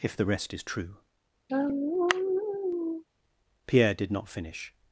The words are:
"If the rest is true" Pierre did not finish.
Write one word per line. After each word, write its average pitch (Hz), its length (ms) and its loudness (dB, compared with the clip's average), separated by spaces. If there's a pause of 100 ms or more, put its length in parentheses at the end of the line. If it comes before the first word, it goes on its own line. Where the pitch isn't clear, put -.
"If - 160 -2
the 107 80 4
rest 98 260 0
is 90 120 -8
true" 95 340 -6 (2750)
Pierre 113 280 6
did 98 160 -2
not 98 200 -2
finish. - 420 -10 (200)